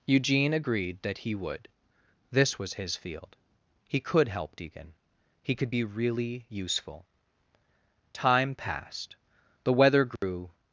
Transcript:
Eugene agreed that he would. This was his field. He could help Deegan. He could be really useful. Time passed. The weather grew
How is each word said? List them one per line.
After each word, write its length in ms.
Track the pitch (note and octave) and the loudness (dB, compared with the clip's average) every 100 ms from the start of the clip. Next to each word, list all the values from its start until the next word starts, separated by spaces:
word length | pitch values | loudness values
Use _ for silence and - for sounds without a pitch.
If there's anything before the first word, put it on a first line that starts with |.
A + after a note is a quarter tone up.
| - | 4
Eugene 460 | C3+ C3 C#3 C#3+ | 4 4 2 2
agreed 460 | D#3 D3 A2 F2+ F2+ | 0 -2 -2 -4 -6
that 160 | G#2 F#2+ | -6 -6
he 160 | A#2 | -6
would. 320 | G#2 E2+ C#2+ - _ _ _ _ _ _ | -4 -4 -8 -12 _ _ _ _ _ _
This 260 | B2 C#3 - | 2 2 0
was 160 | F#2+ | -8
his 220 | - F#2 | -6 -8
field. 400 | - F2 D#2 - _ _ _ _ _ _ | -8 -8 -10 -14 _ _ _ _ _ _
He 120 | C#3 | -4
could 300 | - E3 C3 | 2 2 2
help 260 | F#2 D#2 | -2 -8
Deegan. 380 | - E2 - D#2 - _ _ _ _ | -10 -14 -12 -18 -20 _ _ _ _
He 120 | - | -4
could 160 | B2 B2+ | -2 0
be 140 | A#2+ | 0
really 640 | A2 G#2 A#2+ A#2 A#2+ B2 A#2 | -2 0 0 0 -4 -6 -8
useful. 580 | G#2 F2+ - - D#2 - _ _ _ _ _ _ _ _ _ _ | -6 -4 -4 -6 -16 -18 _ _ _ _ _ _ _ _ _ _
Time 420 | - C3 B2+ C3+ | -2 2 2 2
passed. 600 | C3 - D2 - - - - _ _ _ _ | -4 -6 -6 -8 -14 -14 -18 _ _ _ _
The 80 | - | 0
weather 320 | B2+ C3+ C#3 | 6 8 8
grew 460 | B2 - F#2+ F2+ F2+ _ _ | 2 -2 -4 -4 -10 _ _